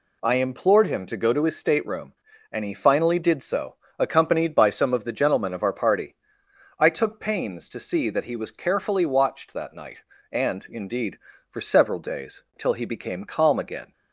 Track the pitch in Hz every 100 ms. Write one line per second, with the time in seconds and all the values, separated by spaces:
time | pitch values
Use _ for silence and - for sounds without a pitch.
0 | _ _ 113 127 131 123 180 208 196 117
1 | 92 110 113 127 156 - - 147 - 87
2 | 69 _ _ - _ 110 104 95 143 143
3 | 165 175 175 151 - 90 65 _ _ -
4 | 131 156 160 165 165 143 107 - 131 123
5 | 110 110 147 135 95 90 104 92 117 98
6 | 76 _ _ _ _ _ - _ 160 -
7 | 220 220 - 208 117 87 - 123 - 170
8 | 120 101 110 117 110 - 175 190 - 196
9 | 165 131 135 - - 85 73 82 71 62
10 | _ _ _ 120 131 95 - 117 98 123
11 | 107 - - _ _ 117 - 185 123 92
12 | - 73 67 - _ - 135 117 113 110
13 | 113 92 101 - 160 117 90 76 - _
14 | _